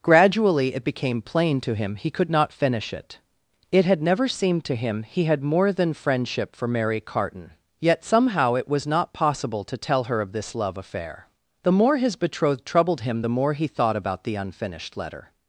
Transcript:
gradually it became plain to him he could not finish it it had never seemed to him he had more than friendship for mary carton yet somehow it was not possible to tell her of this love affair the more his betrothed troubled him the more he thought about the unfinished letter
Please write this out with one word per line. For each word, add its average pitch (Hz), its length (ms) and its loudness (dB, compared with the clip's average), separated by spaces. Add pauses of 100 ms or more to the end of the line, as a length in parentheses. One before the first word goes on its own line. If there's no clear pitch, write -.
gradually 170 680 6
it 123 100 -6
became 127 380 -2
plain 160 400 0
to 120 140 -2
him 104 200 -4
he 131 140 -6
could 170 200 -2
not 151 220 2
finish 123 420 -2
it - 260 -14 (520)
it 180 140 4
had 175 160 2
never 185 260 0
seemed 175 380 -2
to 143 100 -2
him 110 280 -4
he 170 220 -4
had 151 180 0
more 175 280 2
than 175 220 0
friendship 127 640 -2
for 123 120 -6
mary 113 320 0
carton 92 520 -6 (280)
yet 165 240 2
somehow 190 520 2
it 127 120 -2
was 143 200 -2
not 160 260 -2
possible 131 500 -2
to 120 140 -8
tell 131 280 0
her 117 140 -2
of 101 120 -4
this 107 240 -8
love 98 220 -4
affair 85 500 -10 (360)
the 180 80 2
more 226 260 4
his 240 180 0
betrothed 147 500 -2
troubled 170 360 2
him 117 200 -2
the 117 80 -2
more 131 240 0
he 147 160 -4
thought 110 300 0
about 95 260 -4
the 110 120 -4
unfinished 95 600 -8
letter 78 360 -10 (160)